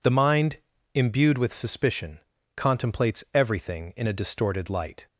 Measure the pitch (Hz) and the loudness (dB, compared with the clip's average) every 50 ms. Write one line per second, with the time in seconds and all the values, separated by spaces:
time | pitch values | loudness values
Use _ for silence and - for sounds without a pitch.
0 | - 131 123 135 139 143 151 151 151 156 - - _ _ _ _ _ _ _ 143 | 4 4 4 4 4 4 4 4 2 0 -2 -6 _ _ _ _ _ _ _ 0
1 | 127 120 104 131 147 151 143 123 123 113 - - - 113 - - - 123 - - | 0 2 2 4 4 4 4 2 0 -2 -2 -4 -4 -4 -2 0 0 -2 0 -2
2 | - 80 76 - _ _ _ _ _ _ _ - - 135 131 117 - 117 107 - | -8 -10 -12 -16 _ _ _ _ _ _ _ -2 0 0 0 2 -2 -4 0 0
3 | 123 113 104 - - _ - 143 135 110 110 90 - - 87 82 82 85 - - | -2 0 0 -4 -8 _ 2 2 2 2 0 -4 -4 -8 -10 -8 -10 -12 -8 -4
4 | 120 110 101 101 98 - - - 117 101 95 95 90 - 95 90 80 71 - - | -4 -4 -2 -2 -4 -4 -2 -2 -2 -2 -2 -4 -4 -4 -4 -4 -4 -6 -10 -18
5 | - _ _ | -20 _ _